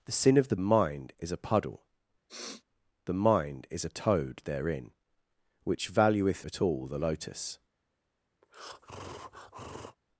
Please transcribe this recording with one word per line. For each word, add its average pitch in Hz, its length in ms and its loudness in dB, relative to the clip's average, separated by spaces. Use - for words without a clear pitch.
The - 60 -10
sin 135 260 6
of 135 100 4
the 113 120 2
mind 87 600 2
is 85 120 -8
a 85 60 -4
puddle, 80 480 -2
the 90 80 -4
mind 90 580 2
is 85 140 -6
a 80 40 -6
toad 78 560 0
therein, 71 460 -4
which - 260 -2
valueth 101 560 4
at - 180 -6
all 73 260 0
the 71 120 -6
lotus. - 600 -4